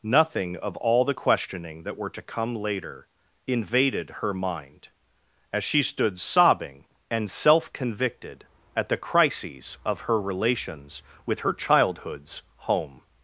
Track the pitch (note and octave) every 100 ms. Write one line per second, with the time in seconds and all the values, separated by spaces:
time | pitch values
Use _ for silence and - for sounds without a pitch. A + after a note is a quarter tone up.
0 | G#2+ C3 D#3 A2 F2+ F2+ G2+ F2 A2+ A#2+
1 | B2+ C3+ C3 A2 - A2 E2 D#2+ F2+ G2
2 | G2 - - - A2+ A#2 G#2 G2 E2 C2+
3 | - _ _ _ - B2 F#2 B2 C#3 G2+
4 | E2 - G#2+ F#2+ F#2 E2 C#2 E2 - _
5 | _ _ _ _ _ G#2+ - D3+ C3+ -
6 | A2+ F#2 - F#3 F3 F#2+ D2 C#2 _ _
7 | _ A2+ G#2+ - D3+ D#3+ - - B2 G#2+
8 | B2+ - D#2+ C2+ - _ _ - G#2+ A2
9 | - E3+ D#3 - E2+ C2+ - - - G2
10 | - A2+ G2 F#2 A#2 B2 - D2+ C#2+ -
11 | - - - A2 - - - D3+ G#2 F2
12 | - D2 D2 - _ _ - G2 D2+ C2+
13 | _ _